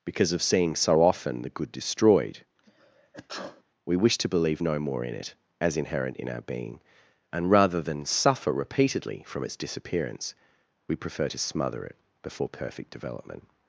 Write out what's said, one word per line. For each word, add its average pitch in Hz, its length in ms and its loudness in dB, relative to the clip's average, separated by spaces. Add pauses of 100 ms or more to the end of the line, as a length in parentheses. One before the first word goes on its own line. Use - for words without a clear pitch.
"Because 87 300 2
of 87 80 -2
seeing 87 340 2
so 80 280 6
often 65 400 2
the 67 60 -8
good - 220 -8
destroyed, 73 720 2 (1400)
we 87 100 2
wish 104 240 4
to - 80 -2
believe 82 340 2
no 80 200 0
more 67 260 -2
in 58 100 -6
it 50 200 -12 (260)
as 80 160 2
inherent 69 400 -2
in 62 120 -6
our 60 120 -6
being, 60 400 -8 (520)
and 87 180 0
rather 98 300 6
than 73 240 -4
suffer - 480 2
repeatedly 69 720 0
from 67 200 -6
its - 120 -8
disappearance, - 800 -6 (540)
we 80 60 0
prefer 78 340 -4
to 65 100 -6
smother 60 460 -4
it - 120 -14 (260)
before 69 260 -6
perfect - 420 -10
development. - 560 -12 (220)